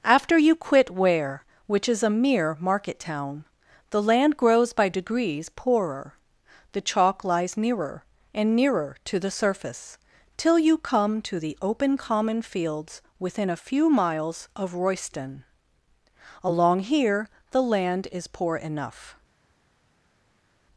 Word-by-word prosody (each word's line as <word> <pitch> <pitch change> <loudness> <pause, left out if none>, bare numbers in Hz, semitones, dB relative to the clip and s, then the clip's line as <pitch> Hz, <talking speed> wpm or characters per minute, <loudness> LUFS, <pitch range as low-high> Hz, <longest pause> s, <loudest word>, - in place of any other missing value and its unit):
After 265 +8 +6
you 320 0 +7
quit 275 -4 +4
Ware, 165 -7 0 0.2
which 205 0 0
is 235 -4 +1
a 225 - +3
mere 215 - +2
market 190 +3 -2
town, 145 -2 -8 0.5
the 210 - +1
land 245 +8 +4
grows 235 -2 +4
by 210 -4 +3
degrees 185 -4 -4
poorer; 195 - -2 0.6
the 200 - -4
chalk 190 0 +2
lies 175 -1 -1
nearer 230 +3 -3 0.3
and 215 +1 +1
nearer 245 - +1
to 195 - -3
the 195 +2 -3
surface, 195 -1 -4 0.4
till 330 +1 +4
you 320 0 +5
come 215 -7 0
to 195 -4 -6
the 155 -3 -7
open 275 +8 0
common 220 -1 -1
fields 160 -7 -6 0.2
within 185 +1 -4
a 170 - -4
few 300 +5 +1
miles 165 - 0
of 190 -3 -6
Royston. 155 -8 -5 1.0
Along 175 0 +3
here 215 -3 +1 0.2
the 260 - +2
land 190 -5 -1
is 180 -3 -8
poor 165 -1 -4
enough. 150 -2 -9
195 Hz, 135 wpm, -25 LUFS, 175-235 Hz, 1.0 s, you